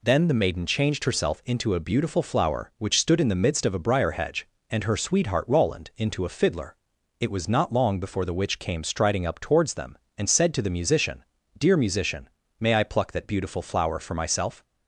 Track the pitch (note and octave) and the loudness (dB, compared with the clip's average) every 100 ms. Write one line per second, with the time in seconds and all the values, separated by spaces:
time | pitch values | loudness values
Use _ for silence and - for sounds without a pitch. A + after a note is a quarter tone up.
0 | A#2 C#3 F3 B2 F#2+ F2+ E2+ - C#3+ C#3+ | 4 4 4 4 2 0 -2 0 0 0
1 | - - D2+ D2+ - A#2+ A#2 F2 D#2 A#2 | -2 0 -2 -2 -4 -2 0 0 0 0
2 | D#3+ F#3 - A#2+ E2 B1 - _ G#2 - | 2 -2 0 0 0 -2 -8 _ -2 0
3 | - D#3+ B2+ F2+ A2 D3+ A#2+ F#2 F#2+ C3+ | 2 4 4 4 2 2 -2 0 0 2
4 | F2 D#2+ C#2+ - - _ _ A2 G2 G2+ | 2 0 -4 -6 -12 _ _ -4 0 -2
5 | - G3 C3+ F2 G2 D3 F#2+ C#2+ D#2 - | 0 0 0 -2 2 2 2 -2 -16 -4
6 | G#2+ F#2+ F2 - G3 F2 C2+ _ _ _ | -4 -2 -6 0 0 0 -12 _ _ _
7 | _ _ A#2+ G2 E2 A#2+ F3 A#2 A#2+ G2 | _ _ -4 -2 0 0 2 0 0 0
8 | F#2 G2 F2 F2 G2 - - E2+ D#2 - | -4 -4 -4 -2 -2 -4 -4 -6 -6 0
9 | G#2 G2+ E2+ - - D#3 D#3+ - B1+ - | 0 2 -4 -6 2 2 2 -4 -12 -16
10 | _ - G2+ - E3+ D3 G2 F2 E2+ D#3 | _ -6 -2 2 2 0 -2 -2 0 0
11 | - - _ _ _ - E3 F#3 G#2+ F#2+ | 0 -6 _ _ _ 0 2 4 2 0
12 | F#2 D2 - _ _ _ A2+ A2 G#2 - | -4 -6 -14 _ _ _ 2 2 2 0
13 | F2+ F2 - G2 D#2 F2+ - F#2+ E2 D#2+ | -2 -6 -4 -4 -2 -6 -4 -2 0 -2
14 | - E2 D#2+ - F#2 - _ _ | -6 -6 -4 -2 -4 -6 _ _